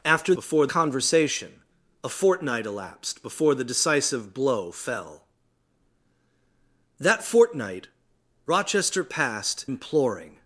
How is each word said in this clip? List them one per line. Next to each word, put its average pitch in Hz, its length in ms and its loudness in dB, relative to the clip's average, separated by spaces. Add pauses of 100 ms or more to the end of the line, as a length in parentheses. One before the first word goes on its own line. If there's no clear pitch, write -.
After 160 300 4
before 151 320 2
conversation, 147 960 0 (400)
a 127 60 -6
fortnight 151 580 0
elapsed 101 560 -10
before 143 320 0
the 127 100 -4
decisive 127 680 0
blow 117 400 -2
fell. 87 520 -10 (1800)
That 208 220 2
fortnight 123 640 2 (580)
Rochester 185 580 0
passed 120 640 -4
imploring. 117 720 -2 (100)